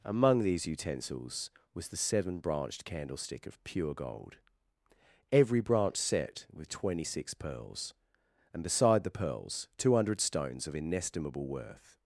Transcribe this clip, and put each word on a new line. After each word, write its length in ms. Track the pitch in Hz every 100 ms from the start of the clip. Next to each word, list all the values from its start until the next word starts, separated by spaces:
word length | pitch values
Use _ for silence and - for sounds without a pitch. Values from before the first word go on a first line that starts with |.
Among 360 | - 110 131 127
these 260 | 101 87
utensils 840 | 82 78 87 67 - 65 62 - - _ _
was 140 | 87 -
the 80 | 90
seven 420 | - 107 92 90
branched 480 | 82 76 67 - -
candlestick 600 | 82 69 67 - - -
of 160 | -
pure 300 | - 95 78
gold, 440 | 71 65 55 50 - _ _ _ _ _ _ _ _ _
every 260 | 139 120 120
branch 380 | 110 113 101 -
set 500 | - 95 67 - -
with 160 | - 78
twenty 340 | - 98 85
six 320 | 78 - -
pearls, 640 | - 78 62 52 50 - _ _ _ _ _ _
and 100 | 85
beside 420 | 85 - 117 110
the 140 | 87 -
pearls 500 | 80 57 50 - - -
two 160 | 131
hundred 260 | 120 107 107
stones 460 | - 80 69 64 78
of 80 |
inestimable 720 | 73 78 90 - 85 73 67 69
worth. 480 | 67 55 50 - _